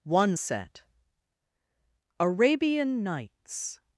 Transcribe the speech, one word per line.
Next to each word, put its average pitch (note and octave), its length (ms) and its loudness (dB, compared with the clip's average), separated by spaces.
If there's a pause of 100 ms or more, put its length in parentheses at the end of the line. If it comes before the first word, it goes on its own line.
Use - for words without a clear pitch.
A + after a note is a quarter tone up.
One F#3 320 2
set - 480 -8 (1400)
Arabian C4 800 2
Nights. - 800 -10 (160)